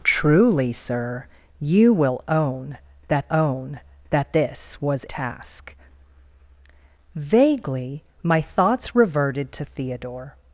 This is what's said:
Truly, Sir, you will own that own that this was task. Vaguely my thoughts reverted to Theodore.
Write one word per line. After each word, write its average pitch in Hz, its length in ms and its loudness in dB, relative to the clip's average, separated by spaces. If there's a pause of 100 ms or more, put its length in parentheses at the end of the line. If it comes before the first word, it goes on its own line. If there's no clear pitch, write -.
Truly, 151 680 2
Sir, 123 520 -6 (340)
you 202 340 4
will 139 340 0
own 139 500 -2 (300)
that 143 240 -2
own 139 500 -2 (300)
that 143 240 -2
this - 480 -2
was 143 260 -2
task. - 720 -10 (1400)
Vaguely 151 880 0 (180)
my 165 200 2
thoughts - 540 0
reverted 143 580 2
to 151 100 -10
Theodore. 127 720 -10 (180)